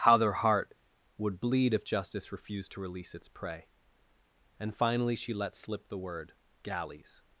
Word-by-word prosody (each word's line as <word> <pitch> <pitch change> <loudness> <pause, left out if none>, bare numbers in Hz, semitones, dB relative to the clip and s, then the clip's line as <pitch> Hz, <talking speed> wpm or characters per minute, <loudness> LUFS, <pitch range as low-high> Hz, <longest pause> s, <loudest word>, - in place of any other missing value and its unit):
How 115 0 +11
their 110 -2 +5
heart 110 0 +4 0.5
would 105 -4 -1
bleed 125 +1 +5
if 110 - -1
justice - - -2
refused 100 -2 -7
to 100 - -8
release 90 -2 -7
its - - -12
prey! - - -8 0.9
And 110 0 -4
finally 120 +1 +4
she 115 - -4
let 100 -2 -2
slip 105 -2 -7
the 100 - -5
word 90 -3 -7 0.3
"galleys!" - - -6
105 Hz, 160 wpm, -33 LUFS, 100-115 Hz, 0.9 s, How